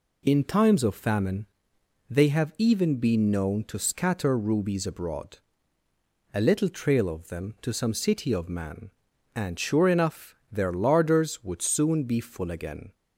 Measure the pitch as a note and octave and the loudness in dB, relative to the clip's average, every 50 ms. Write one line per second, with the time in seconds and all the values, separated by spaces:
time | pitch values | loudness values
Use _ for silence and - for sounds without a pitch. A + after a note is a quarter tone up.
0 | _ _ _ _ _ C#3 C#3+ C#3+ C3+ - - G3 A3 A3 G#3 D3+ A#2+ G#2 - - | _ _ _ _ _ 2 2 2 2 2 2 4 6 6 6 4 2 0 -2 0
1 | - A#2 G#2+ G#2 G2 F#2+ F#2+ G2+ G#2+ _ _ _ _ _ _ _ _ _ _ _ | -2 -2 0 0 0 -2 -4 -6 -8 _ _ _ _ _ _ _ _ _ _ _
2 | _ _ A#2+ C#3 D3 D3 C#3+ D#3+ D#3 D3+ _ - A3 A#3 A#3 F#3+ F3+ D#3+ C#3+ A#2+ | _ _ 2 4 4 4 4 0 -2 -2 _ 0 2 2 4 4 2 0 0 2
3 | A#2+ A#2 A2+ A2 G#2+ G#2 G2+ G2+ G2 G2 G2+ G#2+ G#2 - - G#2+ - - - - | 2 2 4 4 4 4 2 2 2 0 0 -2 -4 -6 -8 -6 -6 -6 -4 -2
4 | - F#3 F3 - - C#3+ C3 A#2 G2+ G#2+ A2 G#2+ G2 G#2 G2 F#2+ - F#2 D#2+ - | -2 -2 -2 0 0 0 0 0 0 0 0 0 0 -2 -4 -4 -4 -6 -6 -6
5 | F2 E2+ D2+ D2 - - - _ _ _ _ _ _ _ _ _ _ _ _ _ | -6 -6 -6 -6 -8 -12 -20 _ _ _ _ _ _ _ _ _ _ _ _ _
6 | _ _ _ _ _ _ - G#2 G#2+ B2+ - - G3+ F3+ - - - D3 C#3+ B2+ | _ _ _ _ _ _ -4 0 2 2 2 2 0 -4 -4 -4 0 2 2 2
7 | G2+ F2+ D#2 D#2+ - - F2 E2+ F#2 G#2 A2+ _ - B2+ A2 - C3 A2+ G#2+ - | 2 0 -4 -8 -10 -10 -10 -8 -8 -10 -12 _ -8 -6 -4 -2 -2 -2 -2 -2
8 | - G#3 G#3+ - - - A2+ F2+ E2+ F#2 F2 E2+ D#2+ D2+ D#2 - G2 G2 _ _ | 0 -2 -2 -2 -2 -2 -2 -2 -4 -6 -8 -8 -8 -10 -12 -14 -16 -18 _ _
9 | _ _ _ _ _ _ _ A#2 G#2 F#2 F2 - - - C#3+ D3 F3+ F#3 F3+ E3+ | _ _ _ _ _ _ _ -6 -6 -6 -6 -6 -4 0 2 2 4 4 4 2
10 | E3 D#3 - - - - _ _ _ _ G#2+ G2+ F#2+ F2+ F2 F2+ G2+ B2+ D3+ E3+ | 2 0 -2 -8 -20 -20 _ _ _ _ -2 -2 -2 0 0 0 2 2 4 4
11 | E3 D#3 D#3+ D#3+ D#3+ D3+ - - - - A#2 - - - - - D3+ D#3 D#3+ D#3+ | 4 4 2 2 2 -2 -6 -10 -8 -8 -8 -4 -4 -2 0 0 0 0 0 -2
12 | C#3 A#2+ A#2+ A#2 - - - - F#2 F2 E2+ E2 E2+ D#2 D2 - - - _ _ | -2 -2 -2 -4 -4 -6 -8 -8 -6 -6 -6 -8 -8 -10 -10 -12 -14 -18 _ _
13 | _ _ _ | _ _ _